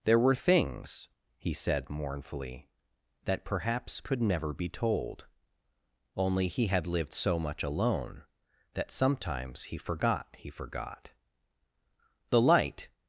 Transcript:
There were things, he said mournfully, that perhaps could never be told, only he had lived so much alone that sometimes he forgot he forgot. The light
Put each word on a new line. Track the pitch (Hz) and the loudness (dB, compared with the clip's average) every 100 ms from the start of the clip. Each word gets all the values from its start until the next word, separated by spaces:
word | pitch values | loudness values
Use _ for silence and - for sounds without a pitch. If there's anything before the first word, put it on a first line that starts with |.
There | - 117 | 6 6
were | 127 | 6
things, | 131 - 180 73 57 - - - _ _ _ | 4 4 4 4 -4 -6 -6 -6 _ _ _
he | 90 | -4
said | - - 71 65 | -2 0 0 -2
mournfully, | 73 71 69 - 71 65 64 - _ _ _ _ _ | -4 -4 -4 -6 -6 -6 -10 -18 _ _ _ _ _
that | - 95 | -4 -4
perhaps | - 95 110 120 - - | -2 -2 -2 -4 -4 -6
could | - 127 | -2 0
never | 110 85 76 | 2 2 -2
be | 73 85 | -2 -4
told, | - 113 95 60 52 - _ _ _ _ _ _ _ _ | -2 0 0 -2 -8 -16 _ _ _ _ _ _ _ _
only | - 95 95 92 | -2 0 2 0
he | - 107 | 0 2
had | 95 85 | 0 0
lived | 85 78 | -2 0
so | - 101 85 | 0 0 0
much | 78 76 | -2 -4
alone | 73 78 117 87 58 50 - _ _ _ _ | -4 0 0 0 -4 -12 -20 _ _ _ _
that | - - | -8 -2
sometimes | - 131 143 87 65 64 64 | 2 2 0 -2 -4 -4 -6
he | - 82 | -4 -4
forgot | - 80 117 104 - - | -6 0 0 0 -4 -14
he | 73 | -14
forgot. | - 62 60 57 - - _ _ _ _ _ _ _ _ _ _ _ _ | -10 -8 -8 -10 -12 -20 _ _ _ _ _ _ _ _ _ _ _ _
The | 120 | 4
light | 127 165 73 - - _ | 6 4 2 -6 -18 _